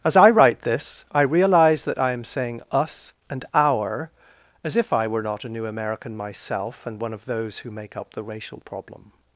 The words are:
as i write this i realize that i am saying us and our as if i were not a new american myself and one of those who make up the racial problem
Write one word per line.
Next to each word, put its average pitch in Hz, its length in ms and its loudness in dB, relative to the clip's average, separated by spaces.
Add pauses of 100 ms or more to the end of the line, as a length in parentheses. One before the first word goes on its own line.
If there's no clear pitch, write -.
as 160 140 4
i 202 140 10
write 139 320 6
this - 480 -4
i 143 100 4
realize 160 600 4
that - 160 -4
i 127 120 2
am 120 120 -6
saying 120 380 -6 (100)
us - 400 -4 (200)
and 131 140 -8 (100)
our 131 560 0 (520)
as 160 140 -4
if 233 160 -2
i 113 140 0
were 110 160 -2
not 107 200 -6
a 120 60 -10
new 113 160 -6
american 110 500 -6
myself 104 720 -8
and 110 160 -8
one 113 140 -6
of 104 100 -18
those 113 340 -6
who 120 120 -12
make 107 260 -12
up - 160 -12
the 110 80 -8
racial 110 380 -12
problem - 520 -14 (240)